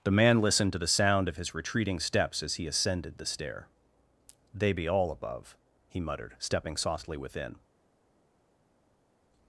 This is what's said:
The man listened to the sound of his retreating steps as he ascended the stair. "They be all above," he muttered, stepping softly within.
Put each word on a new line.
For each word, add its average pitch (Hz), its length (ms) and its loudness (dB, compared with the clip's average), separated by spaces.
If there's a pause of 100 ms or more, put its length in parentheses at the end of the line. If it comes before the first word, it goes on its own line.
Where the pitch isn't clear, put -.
The 98 80 2
man 113 300 8
listened 101 320 2
to 92 60 -4
the 85 80 -2
sound 98 420 4
of 82 80 -8
his 87 160 -8
retreating 92 460 -2
steps 82 420 0
as 76 140 -4
he 90 100 -6
ascended 82 520 -2
the 80 80 -10
stair. 62 420 -8 (880)
"They 101 200 2
be 82 140 -2
all 90 240 2
above," 58 440 -10 (320)
he - 120 -6
muttered, 73 400 -6
stepping 80 380 -4
softly 80 400 -4
within. 65 400 -8 (1900)